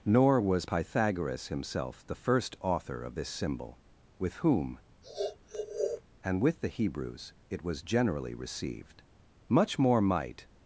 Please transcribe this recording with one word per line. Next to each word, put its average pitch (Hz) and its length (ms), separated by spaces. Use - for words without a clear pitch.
Nor 127 360
was 92 240
Pythagoras 87 880
himself 67 580
the - 100
first - 440
author 78 420
of 64 140
this 71 160
symbol, 62 500
with 90 200
whom, 78 420
and 92 200
with 160 180
the - 80
Hebrews, 71 680
it 92 120
was 80 200
generally 80 520
received. 60 680
Much - 300
more 123 220
might 85 480